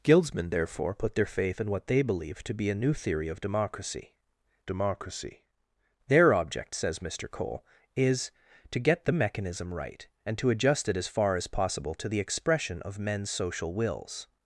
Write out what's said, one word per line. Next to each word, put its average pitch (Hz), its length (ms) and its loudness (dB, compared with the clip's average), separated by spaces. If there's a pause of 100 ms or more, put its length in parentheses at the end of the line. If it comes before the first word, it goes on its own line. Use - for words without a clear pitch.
Guildsmen, 147 460 6
therefore, 82 460 0
put - 200 -2
their 104 120 4
faith 95 340 -2
in 104 100 -2
what 98 180 -2
they 127 140 4
believe 90 420 -2
to 120 100 -6
be 107 160 0
a 104 60 0
new 127 180 0
theory 80 340 -2
of 80 140 -6
democracy - 760 -6 (520)
democracy. 95 800 -4 (640)
Their 147 260 8
object, 80 400 -2
says 85 280 -2
Mister - 240 -8
Cole, - 380 -6 (320)
is 131 360 0 (380)
"to 127 100 -2
get 151 260 2
the - 80 2
mechanism 92 600 -2
right, 71 320 -8 (200)
and 110 120 -2
to 127 120 2
adjust 123 400 2
it 92 80 0
as 90 100 -2
far 98 300 2
as 87 100 -4
possible 82 460 -2
to - 160 -6
the 107 100 0
expression - 640 -2
of 101 180 -10
men's 101 300 -4
social 87 440 -4
wills." 95 540 -4 (180)